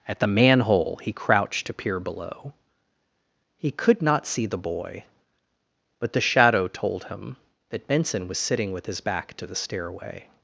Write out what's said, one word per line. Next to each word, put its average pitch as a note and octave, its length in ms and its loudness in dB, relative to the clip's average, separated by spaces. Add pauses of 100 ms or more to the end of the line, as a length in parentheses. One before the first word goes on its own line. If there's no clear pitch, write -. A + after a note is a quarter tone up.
At G#2 120 -6
the - 80 2
manhole G#2+ 720 4
he - 120 -6
crouched - 540 0
to - 60 -8
peer F#2+ 260 -4
below. F2+ 540 -10 (1040)
He D3 140 -2
could - 300 2
not D3+ 240 2
see A2+ 220 -4
the G2+ 100 -2
boy, F2+ 480 -8 (960)
but A#2+ 140 -4
the B2 80 2
shadow A2+ 460 6
told F#2+ 380 -6
him G#2+ 320 -12 (320)
that - 180 -10
Benson C3 400 0
was F2+ 120 -6
sitting A2 320 -2
with F#2 160 -8
his F#2+ 140 -6
back F#2 360 -6
to - 100 -10
the F2 100 -12
stairway. F2+ 720 -8 (140)